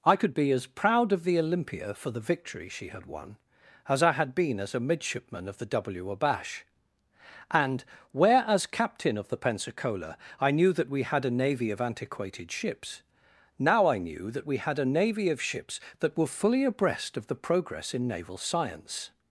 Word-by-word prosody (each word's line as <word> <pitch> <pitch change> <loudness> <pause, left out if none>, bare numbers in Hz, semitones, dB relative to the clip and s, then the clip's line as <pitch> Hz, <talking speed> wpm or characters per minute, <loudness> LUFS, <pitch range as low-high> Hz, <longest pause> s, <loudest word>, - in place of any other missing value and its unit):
I - - +8
could 200 +1 0
be 145 -2 +2
as 130 -2 +2
proud 210 - +3
of 185 -4 +2
the 180 -2 +3
Olympia 165 -10 -2
for 120 - -7
the 120 -3 -8
victory 175 +4 -4
she - - -9
had - - -13
won 105 +3 -13 0.5
as 135 -1 +2
I 170 -1 +8
had 155 -6 -1
been 140 - +1
as 100 0 -6
a 125 - 0
midshipman 125 - -3
of 100 0 -10
the 120 - -7
W 95 -3 -4
abash; 100 - -1 0.9
and 135 -5 +2 0.3
where 215 - +7
as 200 -4 +4
captain 230 - -1
of 105 -1 -6
the - - -4
Pensacola - - -4 0.2
I 135 - +4
knew 175 +6 +5
that 165 -5 -1
we 140 -1 -1
had 140 +3 0
a 130 - 0
navy 125 -1 +1
of 105 - -5
antiquated 100 -7 -6
ships, - - -6 0.6
now - - +6
I - - +4
knew 90 +4 -8
that - - -7
we 135 -2 0
had 150 +2 -2
a 140 - +1
navy 195 +8 +2
of 155 -5 -1
ships - - -4 0.2
that 160 -1 -1
were 160 -1 +3
fully 215 - +2
abreast 265 - 0
of - - -7
the - - -3
progress 170 +1 -2
in 125 -1 -1
naval 90 -8 -7
science. - - -3
140 Hz, 195 wpm, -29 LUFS, 120-175 Hz, 0.9 s, I